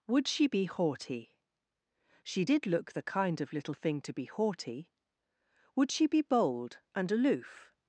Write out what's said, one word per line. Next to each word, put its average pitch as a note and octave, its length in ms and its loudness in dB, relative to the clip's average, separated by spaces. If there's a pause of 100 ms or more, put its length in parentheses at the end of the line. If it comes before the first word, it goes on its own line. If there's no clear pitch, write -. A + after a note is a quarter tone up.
Would C4+ 200 2
she D4 200 2
be G3 180 2
haughty? C#3 720 -4 (840)
She F#3 220 0
did C#4+ 260 2
look E3+ 260 0
the D3+ 100 -4
kind F#3 380 0
of E3+ 120 -4
little D3+ 200 -6
thing D3 280 -2
to - 120 -10
be C3 120 -6
haughty! E3+ 680 -4 (840)
Would C4+ 160 2
she D#4 160 2
be D#4 140 4
bold C3+ 580 0 (160)
and F#3 160 -2
aloof? A3 640 0 (160)